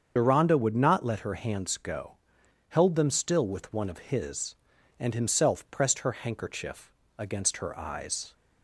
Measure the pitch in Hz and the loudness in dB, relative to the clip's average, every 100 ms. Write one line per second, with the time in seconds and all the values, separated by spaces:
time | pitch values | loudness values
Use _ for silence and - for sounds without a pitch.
0 | _ 123 120 139 165 156 110 113 143 185 | _ 2 6 6 6 4 4 4 4 4
1 | 120 107 107 92 120 101 92 - - 76 | 0 -4 -4 -4 -4 -4 -4 -6 -6 -8
2 | - _ _ _ _ _ _ 160 185 160 | -10 _ _ _ _ _ _ 4 4 4
3 | 147 - - 170 107 95 - 110 101 87 | 0 0 0 0 0 -4 -6 -4 -4 -6
4 | - 127 73 - - - _ _ _ _ | -4 -4 -4 -8 -12 -14 _ _ _ _
5 | 123 117 113 - 147 92 - - 135 - | -4 -2 -2 2 2 2 -8 -2 0 0
6 | 131 - 120 110 90 - 76 - - _ | -2 -4 -6 -6 -8 -8 -10 -12 -18 _
7 | _ - 101 101 95 - 87 82 80 73 | _ -12 -8 -2 -2 -2 -8 -6 -8 -8
8 | 71 - - _ _ _ | -6 -8 -10 _ _ _